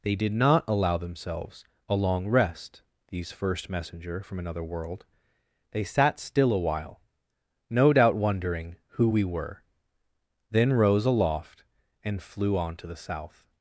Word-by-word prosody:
They 100 -1 0
did 105 +1 -1
not 140 +8 +5
allow 95 -5 +1
themselves 85 -2 -9 0.2
a 100 - +1
long 95 -1 0
rest, 105 -9 +1 0.3
these 90 +1 -7
first 95 -2 -4
messenger 85 0 -7
from 95 -1 -10
another 85 -1 -6
world; 85 +1 -8 0.7
they 105 - -3
sat 140 +7 +3
still 135 -4 +2
a 95 - +1
while, 80 -3 -4 0.7
no 130 +5 +6
doubt 115 -7 +7
wondering 90 -5 -2 0.2
who 115 -2 +3
we 110 -2 +3
were, 85 -3 -6 0.9
then 115 +4 +4
rose 105 -3 +4
aloft 110 -12 0 0.4
and 105 -3 -5
flew 100 +2 -2
on 85 -1 -4
to 85 - -14
the 85 - -10
south. - - -11
95 Hz, 150 wpm, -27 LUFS, 85-110 Hz, 0.9 s, doubt